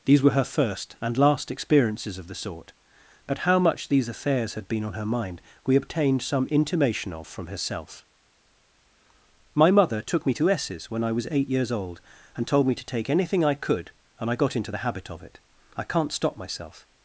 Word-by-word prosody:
These 140 0 +7
were 140 - +8
her 135 +1 +3
first 120 - -2
and 115 +1 -3
last 145 0 +4
experiences 110 -8 +1
of 90 -3 -12
the 95 - -11
sort, - - -9 0.5
but 140 -1 -3
how 180 +1 +4
much 175 -2 +2
these 135 -4 +2
affairs 120 -2 -2
had 110 -3 -9
been 110 0 -2
on 105 - -6
her 110 - -6
mind 105 -6 -3 0.3
we 130 - +5
obtained 135 -2 +1
some 130 0 0
intimation 145 - +1
of 80 0 -11
from - - -10
herself. - - -6 1.5
My 155 +4 +7
mother 170 - +5
took 165 +9 -2
me 130 - +2
to 160 +5 +3
S's 95 - -3
when 115 0 -2
I 115 - 0
was 115 0 -2
eight 140 -2 +1
years 130 -2 0
old 90 -6 -5 0.4
and 120 - -3
told 140 -1 +3
me 125 - +3
to - - -11
take 120 0 -4
anything 175 +2 +2
I 145 -1 +3
could - - -2 0.3
and 115 - -3
I 120 - +1
got 140 -1 +1
into 110 -2 -3
the 105 - -6
habit - - -4
of - - -11
it. - - -19 0.4
I - - -3
can't - - -1
stop - - -1
myself. - - -10
130 Hz, 210 wpm, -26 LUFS, 110-145 Hz, 1.5 s, were